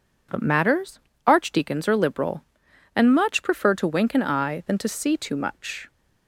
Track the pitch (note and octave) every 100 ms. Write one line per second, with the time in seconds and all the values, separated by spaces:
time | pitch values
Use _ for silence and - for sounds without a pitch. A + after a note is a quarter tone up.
0 | _ _ _ - - D3+ F3+ D#4+ G4 -
1 | _ _ - E4 - E3 C#3+ D3 F3 A3
2 | D#3 - D3+ - _ _ _ _ _ -
3 | A#3+ C#4 G#4+ - - F4 G#3 F#3+ F3 D#3+
4 | A#3 C4+ - C#3 C#3 D#3 - G3 A3 -
5 | D4 D#4 - C#3+ - _ - - - _
6 | _ _